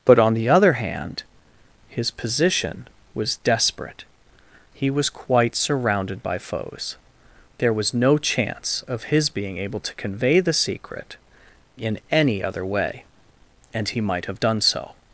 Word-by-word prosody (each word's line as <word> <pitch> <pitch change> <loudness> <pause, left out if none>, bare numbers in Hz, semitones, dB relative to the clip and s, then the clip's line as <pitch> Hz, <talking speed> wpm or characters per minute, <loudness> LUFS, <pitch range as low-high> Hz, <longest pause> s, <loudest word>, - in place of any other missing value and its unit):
But, 125 -2 +9
on 110 0 +5
the 115 +2 -1
other 185 +2 +8
hand, - - -6 0.6
his 120 +1 -3
position 150 +11 0 0.3
was - - -1
desperate; - - 0 0.7
he 135 - -2
was 145 +1 +1
quite 120 -2 +1
surrounded 115 -9 0
by - - -3
foes; - - -7 0.6
there 120 -2 +3
was 105 -1 0
no 130 +4 +4
chance 150 - -1
of 120 -3 -6
his 150 0 +3
being 100 -5 -7
able 100 +2 -6
to - - -6
convey 125 - +2
the 175 -3 +1
secret - - -2 0.6
in 110 -2 -4
any 135 -12 +3
other 95 -1 -4
way, 100 +1 -3 0.7
and 110 -2 -2
he 120 - -3
might 90 -4 -2
have 95 - -9
done 110 -2 +1
so. - - +3
115 Hz, 145 wpm, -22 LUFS, 105-140 Hz, 0.7 s, But